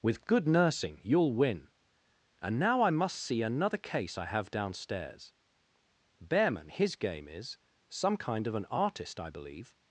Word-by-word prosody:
"With 115 0 0
good 230 -7 +3
nursing 155 - +3
you'll 145 - +4
win. 115 - +1 0.7
And 110 +5 -2
now 235 - +4
I 220 - +7
must 175 +2 0
see 115 -3 -1
another 155 - 0
case 155 - -5
I 95 - -5
have 105 0 -3
downstairs. 100 -3 -6 0.9
Behrman, - - +1
his 195 -1 0
game 75 -6 -5
is, 80 +3 -11 0.3
some 195 +2 0
kind 115 - -3
of 115 - -3
an 100 -3 -4
artist, - - -2
I - - -8
believe. 70 -1 -14
120 Hz, 160 wpm, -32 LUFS, -, 0.9 s, I